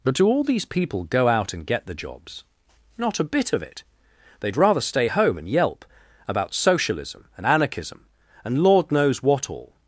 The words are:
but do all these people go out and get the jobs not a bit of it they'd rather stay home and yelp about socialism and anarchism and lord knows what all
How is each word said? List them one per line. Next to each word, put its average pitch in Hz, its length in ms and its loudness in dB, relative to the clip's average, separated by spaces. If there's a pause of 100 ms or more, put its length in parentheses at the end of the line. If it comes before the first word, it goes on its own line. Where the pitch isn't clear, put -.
but 135 120 0
do 190 120 4
all 269 160 4
these 269 220 0
people 131 380 -4
go 123 240 2
out 113 260 2
and 85 120 -10
get 117 200 -4
the 90 80 -10
jobs - 500 -14 (540)
not 226 220 -4
a 165 40 0
bit 247 300 -2
of 107 80 -2
it - 220 -14 (560)
they'd 104 180 -4
rather 180 240 4
stay - 260 -2
home 175 320 0
and 78 120 -10
yelp 143 360 -2 (420)
about 98 280 -2
socialism 107 720 -2 (120)
and 90 80 -12
anarchism 135 560 0 (440)
and 131 180 0
lord 185 280 4
knows 143 320 2
what 135 280 2
all 64 220 -12 (160)